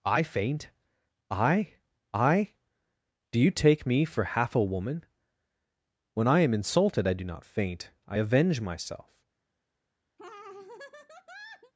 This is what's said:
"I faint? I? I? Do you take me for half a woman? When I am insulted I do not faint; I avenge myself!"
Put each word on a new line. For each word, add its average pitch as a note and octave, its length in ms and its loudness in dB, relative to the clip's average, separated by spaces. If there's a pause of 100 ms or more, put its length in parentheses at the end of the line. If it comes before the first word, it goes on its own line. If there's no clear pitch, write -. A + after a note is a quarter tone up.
"I B2 200 2
faint? C#3 460 -4 (600)
I? C#3+ 460 0 (380)
I? D3+ 360 2 (800)
Do A#2 80 2
you D3 120 6
take D3+ 340 4
me C3 180 2
for A#2 200 -2
half A#2+ 320 -2
a A#2 80 4
woman? G2 420 -4 (1080)
When A2+ 140 0
I D#3 140 4
am C3+ 120 2
insulted A2 540 0
I F#2 60 2
do F#2 100 -4
not F2+ 220 -10
faint; F#2 480 -6 (160)
I G#2 120 -4
avenge B2+ 440 2
myself!" - 600 -10 (2500)